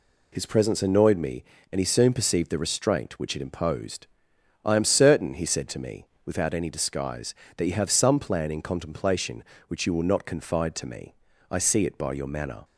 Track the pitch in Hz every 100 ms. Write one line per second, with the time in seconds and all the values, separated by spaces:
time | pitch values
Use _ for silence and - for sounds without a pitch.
0 | _ _ _ - - 110 107 101 95 98
1 | 107 92 71 62 - - _ 92 92 -
2 | 123 123 - 87 80 80 - - - 85
3 | 55 - - 67 69 - 85 65 53 -
4 | - _ _ _ _ _ 110 107 110 -
5 | 139 147 80 69 82 - 67 - 64 52
6 | - _ - 82 80 85 85 73 - 78
7 | 67 60 57 - - - 87 92 95 -
8 | 127 143 - 90 78 78 - 90 78 78
9 | 98 92 - 58 - - _ 85 - 85
10 | 87 98 - 82 - 82 82 - 65 55
11 | 50 _ _ _ _ 92 - 110 87 -
12 | 71 69 67 73 71 53 -